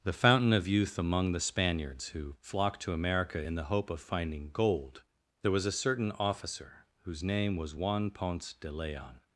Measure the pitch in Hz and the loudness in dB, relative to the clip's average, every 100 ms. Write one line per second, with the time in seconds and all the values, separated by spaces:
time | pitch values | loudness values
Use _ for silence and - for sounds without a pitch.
0 | 101 85 123 127 120 107 90 101 98 - | -4 4 6 8 6 4 6 4 2 0
1 | 85 90 92 87 - - 92 82 73 69 | 0 2 2 0 -2 0 2 0 -4 -8
2 | - 82 73 71 - 98 101 - - 82 | -10 -8 -8 -12 -6 0 0 0 -4 -2
3 | 87 92 90 85 76 82 73 104 101 82 | 0 0 0 -4 -4 -4 0 -2 -2 -8
4 | - 90 82 76 73 92 110 82 67 - | -4 -4 -2 -6 -6 2 2 2 -4 -16
5 | _ _ _ _ 104 95 98 98 131 123 | _ _ _ _ 0 2 0 0 0 0
6 | 107 101 101 98 - - - - _ _ | -2 0 -2 -2 -6 -10 -14 -20 _ _
7 | 90 78 92 101 104 90 78 76 95 104 | -10 -4 -2 0 0 -2 -4 -2 -2 0
8 | 104 - 92 85 - - 78 76 78 73 | -2 -2 -4 -4 -8 -12 -10 -6 -6 -6
9 | 62 62 _ | -12 -18 _